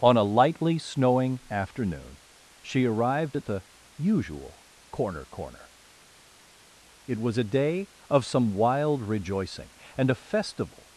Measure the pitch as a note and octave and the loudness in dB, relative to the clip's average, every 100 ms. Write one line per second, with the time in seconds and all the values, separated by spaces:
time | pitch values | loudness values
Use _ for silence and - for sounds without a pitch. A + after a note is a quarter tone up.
0 | B2 A#2+ G#2 A2 C#3+ E3 E3 E3 - C#3 | 8 6 6 4 4 2 0 0 -4 2
1 | B2+ B2 C3 B2+ - G#2 F#2+ - G#2+ D2+ | 2 4 0 -4 -6 -6 -6 -4 -4 -4
2 | B1+ C#2 - - - - - C3+ B2 A2 | -12 -20 -20 -20 -20 -20 -4 0 0 2
3 | A#2+ C#3+ D#3+ C#3+ - G2 - - - - | 0 0 -2 -6 -6 -8 -8 -20 -20 -4
4 | F3 G#3 E2 D2 C2 - - - - - | 0 0 -2 -10 -14 -20 -20 -20 -14 -4
5 | A2+ D#2 C2+ - C#2+ A#1+ - - - - | -4 -4 -12 -12 -12 -12 -20 -20 -20 -20
6 | - - - - - - - - - - | -20 -20 -20 -20 -20 -20 -20 -20 -20 -20
7 | - A2 A#2 A2+ G#2+ C3 C#3+ F3 G3 - | -8 -4 -2 -2 0 0 0 -2 -8 -16
8 | - C#3+ A2+ C3 A#2 G2 A2+ C#3 D3+ C#3+ | 0 0 2 0 2 2 2 2 0 -2
9 | G#2 A2 F2 G2 F#2 - - - - - | -2 -4 -2 -4 -4 -10 -18 -20 -12 0
10 | C3 B2+ - G#3+ G3+ - E2+ - - | 0 0 -2 -4 -4 -6 -8 -8 -20